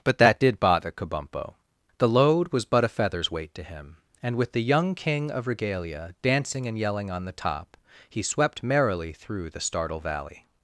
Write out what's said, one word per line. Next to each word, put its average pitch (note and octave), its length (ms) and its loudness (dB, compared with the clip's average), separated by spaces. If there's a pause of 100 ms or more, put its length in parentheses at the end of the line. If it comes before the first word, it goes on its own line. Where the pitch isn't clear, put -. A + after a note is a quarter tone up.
But C3 140 2
that G#2+ 240 8
did B2+ 200 4
bother E2+ 320 4
Kabumpo. D2+ 640 -8 (420)
The B2 100 4
load D3+ 440 4
was A#2+ 140 -2
but A#2+ 180 4
a A2+ 40 0
feather's F#2 420 -2
weight D#2+ 260 -6
to F2+ 80 -10
him, D#2 340 -14 (240)
and A#2+ 140 -2
with A#2+ 180 -2
the A#2+ 80 0
young D#3+ 340 0
King D3 340 -4
of B2+ 180 -6
Regalia F2 720 -6
dancing C3 460 0
and A2+ 100 -6
yelling G#2 320 -2
on F2+ 160 -4
the F2+ 60 -6
top, D#2+ 440 -6 (340)
he A2 120 -6
swept - 420 -2
merrily A2 480 0
through F2+ 380 -8
the E2 100 -12
startle D#2+ 400 -4
valley. D2+ 460 -6 (180)